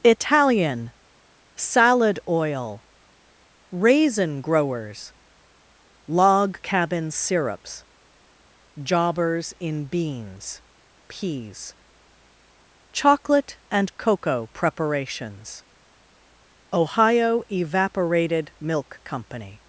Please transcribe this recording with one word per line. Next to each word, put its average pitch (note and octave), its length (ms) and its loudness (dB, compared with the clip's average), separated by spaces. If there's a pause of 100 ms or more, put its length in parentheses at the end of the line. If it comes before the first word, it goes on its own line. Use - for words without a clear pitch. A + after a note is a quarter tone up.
Italian A3 880 2 (600)
Salad A#3 720 4
Oil," C#3+ 600 -2 (800)
"Raisin G#3 720 2
Growers," C3 720 -2 (920)
"Log F#3+ 560 2
Cabin E3+ 480 -2
Syrups," - 760 -4 (960)
"Jobbers E3+ 800 -2
in D3+ 280 -6
Beans, C3 760 -8 (460)
Peas," B2+ 680 -10 (1200)
"Chocolate C#4+ 640 2 (140)
and G3+ 260 0
Cocoa C#3 560 -2
Preparations," C3+ 1080 -6 (1080)
"Ohio A3+ 800 2
Evaporated E3+ 1080 0
Milk D#3 460 -4
Company. G#2+ 640 -10